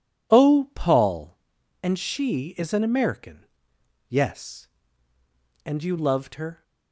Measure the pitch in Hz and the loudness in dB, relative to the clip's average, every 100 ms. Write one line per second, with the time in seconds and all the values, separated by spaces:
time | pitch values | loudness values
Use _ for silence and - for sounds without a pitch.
0 | _ _ _ 226 277 294 269 - 175 139 | _ _ _ 6 8 4 0 -6 2 4
1 | 101 85 78 _ _ _ _ _ 180 185 | 4 -2 -12 _ _ _ _ _ -6 -4
2 | - - 277 147 147 - 165 208 226 254 | -6 -4 -4 -4 -6 -8 -4 -2 0 0
3 | 220 104 - 76 _ _ _ _ _ _ | -2 -4 -14 -20 _ _ _ _ _ _
4 | _ 123 135 - - - _ _ _ _ | _ -2 -2 -6 -18 -20 _ _ _ _
5 | _ _ _ _ _ _ - 151 170 175 | _ _ _ _ _ _ -8 -6 -4 -2
6 | 151 135 135 - 160 165 _ _ _ | -2 -2 -4 -12 -12 -12 _ _ _